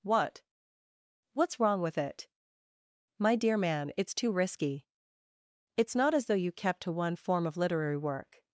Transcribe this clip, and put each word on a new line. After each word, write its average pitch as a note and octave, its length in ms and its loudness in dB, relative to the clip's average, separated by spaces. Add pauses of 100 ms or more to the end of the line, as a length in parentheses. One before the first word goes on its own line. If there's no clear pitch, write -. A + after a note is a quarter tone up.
"What! G3 380 0 (920)
What's E4+ 260 0
wrong G#3 220 2
with E3 160 -2
it?" - 300 -6 (880)
"My A3 180 2
dear A3 220 2
man, D#3 400 0
it's F#3+ 160 -4
too A#3 180 0
risky. D#3+ 560 -2 (920)
It's A3+ 180 0
not C#4 180 4
as C#4 120 2
though A3 80 0
you F3+ 180 0
kept - 320 -4
to F3+ 80 -4
one E3+ 240 -2
form F3 300 0
of D#3+ 120 -4
literary D#3 400 0
work. D3 460 -6 (100)